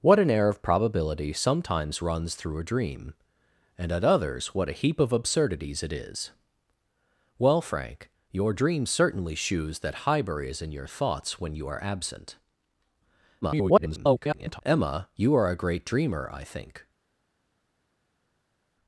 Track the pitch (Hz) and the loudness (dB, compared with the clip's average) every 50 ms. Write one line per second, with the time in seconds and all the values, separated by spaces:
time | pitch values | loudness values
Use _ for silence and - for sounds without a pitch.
0 | - 156 202 208 196 151 113 107 104 104 104 - - - 87 92 110 113 104 90 | 8 8 8 8 8 4 4 4 4 4 2 0 2 2 4 4 4 2 2 0
1 | 80 76 78 76 76 76 76 - - 127 143 170 170 - 90 82 76 76 78 - | 0 0 -2 -4 -4 -4 -4 0 0 2 2 2 0 0 -2 -2 -2 -2 -4 -4
2 | 87 85 82 82 82 85 - - - 82 76 78 85 - 117 127 117 76 65 - | -2 -2 0 -2 -2 -6 -6 -6 -6 -6 -4 -4 -4 -2 -2 -2 -2 -2 -6 -8
3 | 53 64 - _ _ _ _ _ _ _ _ _ _ _ _ - 87 82 87 87 | -12 -14 -16 _ _ _ _ _ _ _ _ _ _ _ _ -8 -4 -2 0 2
4 | 98 147 190 147 87 71 64 64 - - - 98 90 71 69 - - 135 - - | 4 4 4 4 2 -2 -4 -6 -8 -4 -2 -2 -2 -2 -2 0 0 0 2 2
5 | 147 117 123 117 120 - - 165 151 117 85 71 73 73 69 - - 76 76 69 | 2 2 2 0 0 0 0 2 2 0 0 -4 -6 -6 -6 -6 -4 -4 -4 -6
6 | 60 50 - - - - _ _ _ _ _ _ _ _ _ _ _ _ _ _ | -8 -8 -10 -10 -12 -12 _ _ _ _ _ _ _ _ _ _ _ _ _ _
7 | _ _ _ _ _ _ _ _ 120 135 151 170 156 - - 73 65 58 62 - | _ _ _ _ _ _ _ _ 4 4 4 4 0 -2 -4 -4 -4 -8 -12 -16
8 | - _ _ _ _ _ - 92 101 110 101 92 135 160 175 151 120 - - - | -18 _ _ _ _ _ -2 0 0 0 2 2 2 2 2 0 0 0 2 2
9 | 175 165 - 95 90 80 80 - - - 98 82 78 78 80 - - 76 73 - | 2 2 2 -2 -4 -4 -4 -4 -2 0 0 0 0 -2 -6 -4 -6 -6 -6 -2
10 | - 139 151 151 117 87 78 76 69 65 71 - 85 78 76 71 67 - - - | 0 0 2 2 0 -2 -4 -4 -4 -6 -6 -8 -8 -8 -8 -8 -10 -12 -6 -2
11 | 143 123 78 69 - - - - 87 80 76 78 71 65 71 - - 101 101 92 | -2 -2 -2 -2 -4 -8 -8 -6 -6 -6 -6 -6 -6 -6 -6 -6 -4 -6 -4 -4
12 | 82 - - 50 - - - _ _ _ _ _ _ _ _ _ _ _ _ _ | -6 -8 -8 -10 -16 -18 -20 _ _ _ _ _ _ _ _ _ _ _ _ _
13 | _ _ _ _ _ _ _ _ - 80 - 151 98 95 165 - - 80 76 - | _ _ _ _ _ _ _ _ -2 0 0 2 4 6 6 4 4 2 -4 0
14 | - - - - - 208 - - - - - - - - 160 156 92 71 69 90 | 2 2 2 4 2 -2 -2 -2 -6 -10 -10 -6 0 2 2 2 2 0 -2 -4
15 | 95 _ _ - 104 127 151 127 104 87 90 85 - 87 85 87 - - 113 131 | -8 _ _ 0 2 4 4 4 4 2 0 0 0 -2 -2 -2 -2 -2 0 0
16 | 165 139 87 73 65 - - 71 - - - - - - _ - - _ _ _ | 0 0 -2 -4 -6 -8 -10 -12 -14 -12 -12 -12 -12 -12 _ -20 -20 _ _ _
17 | _ _ _ _ _ _ _ _ _ _ _ _ _ _ _ _ _ _ _ _ | _ _ _ _ _ _ _ _ _ _ _ _ _ _ _ _ _ _ _ _
18 | _ _ _ _ _ _ _ _ _ _ _ _ _ _ _ _ _ | _ _ _ _ _ _ _ _ _ _ _ _ _ _ _ _ _